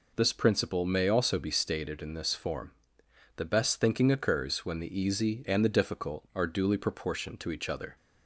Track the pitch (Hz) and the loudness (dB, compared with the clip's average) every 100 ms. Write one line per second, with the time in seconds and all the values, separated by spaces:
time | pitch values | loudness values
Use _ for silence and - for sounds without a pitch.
0 | _ - 113 - 113 101 - 90 90 95 | _ 0 0 4 2 4 -2 -2 0 2
1 | 92 113 - 90 78 - - 78 76 76 | 4 4 2 -2 -2 -2 -2 -2 -4 -8
2 | 78 80 78 - 87 73 52 _ _ _ | -8 -6 -6 -4 -4 -6 -8 _ _ _
3 | _ _ _ - 82 107 113 - 113 107 | _ _ _ -10 0 0 0 2 2 4
4 | 131 135 - 78 65 - - 82 82 95 | 4 4 2 0 -2 -6 -4 -6 -4 -2
5 | 95 98 110 113 131 98 110 107 95 - | 0 2 0 -2 -2 2 4 4 0 -4
6 | - 73 _ 95 85 92 95 101 - - | -6 -6 _ -2 -2 2 2 2 -2 -4
7 | 92 82 - - - 76 - 73 78 - | -6 -4 -6 -8 -6 -4 -4 -4 -6 -14
8 | _ _ | _ _